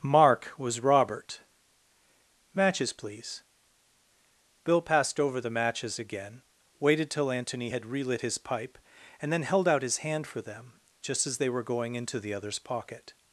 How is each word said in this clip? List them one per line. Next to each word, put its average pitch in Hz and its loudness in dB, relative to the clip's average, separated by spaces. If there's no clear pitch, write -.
Mark 143 6
was 120 -6
Robert... 127 2
Matches, 190 2
please." - -14
Bill 170 4
passed 156 2
over 139 0
the 117 -4
matches 117 -2
again, 107 -12
waited 151 2
till 143 -2
Antony 123 -4
had 113 -4
relit 127 -4
his 117 -4
pipe, 120 -8
and 147 -2
then 165 0
held 185 2
out 143 4
his 123 -2
hand 156 -4
for - -8
them, 113 -16
just - -2
as 131 -6
they 135 2
were 123 -2
going 120 -4
into 120 -6
the 104 -6
other's 101 -6
pocket. - -10